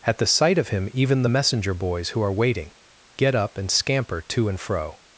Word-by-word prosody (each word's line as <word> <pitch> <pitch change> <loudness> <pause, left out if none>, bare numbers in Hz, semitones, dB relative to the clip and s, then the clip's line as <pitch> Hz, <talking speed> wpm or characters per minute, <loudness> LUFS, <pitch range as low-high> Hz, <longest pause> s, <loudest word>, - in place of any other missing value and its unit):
At - - 0
the - - 0
sight 165 +4 +5
of 165 - +1
him 100 -3 -3
even 135 0 +2
the 120 - +2
messenger 120 -6 +1
boys 90 -2 -4
who 110 - -2
are 100 -1 0
waiting, 110 -6 -1 0.4
get 135 -1 +2
up 105 -4 -2
and 95 -1 -4
scamper 125 -11 +1
to 115 -3 -1
and 95 -2 -4
fro. - - -6
115 Hz, 220 wpm, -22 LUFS, 95-135 Hz, 0.4 s, sight